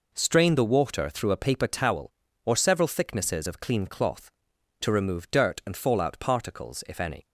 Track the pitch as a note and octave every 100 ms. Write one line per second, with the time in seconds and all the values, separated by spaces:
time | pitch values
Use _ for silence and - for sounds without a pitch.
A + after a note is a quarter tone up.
0 | _ - - E3 E3+ D3 A2 C3 C3+ -
1 | D2 - G#2+ F#2+ - C3+ A#2+ - B2+ F2
2 | - _ _ _ - A#2+ - F3 E3 -
3 | - A2 - E2 D#2+ - - A2+ F#2+ -
4 | G#2+ - - _ _ _ _ _ - G#2+
5 | G2 F2 - C#3+ G#2+ - - F#2 C3+ A2
6 | E2 - - B2 - - A#1+ - - F2+
7 | F2 C#2+ _